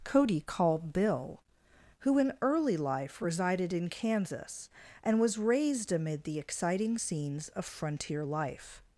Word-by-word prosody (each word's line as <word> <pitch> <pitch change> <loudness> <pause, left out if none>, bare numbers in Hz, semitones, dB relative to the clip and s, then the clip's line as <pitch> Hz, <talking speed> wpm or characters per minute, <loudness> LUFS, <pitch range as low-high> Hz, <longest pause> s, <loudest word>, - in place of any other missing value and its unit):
Cody 270 - +4
called 160 -1 +1
"Bill," 205 +4 0 0.6
who 275 +1 +3
in 270 -1 +4
early 270 - +3
life 135 -2 -3
resided 180 +1 0
in 175 -1 -1
Kansas 195 -5 -3 0.3
and 220 +1 +4
was 230 -2 +3
raised 240 0 +2
amid 155 -3 -1
the 155 -1 -4
exciting 185 +9 0
scenes 150 -8 -3
of 185 - -7
frontier 150 -1 -4
life. 150 +1 -5
180 Hz, 135 wpm, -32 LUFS, 155-225 Hz, 0.6 s, Cody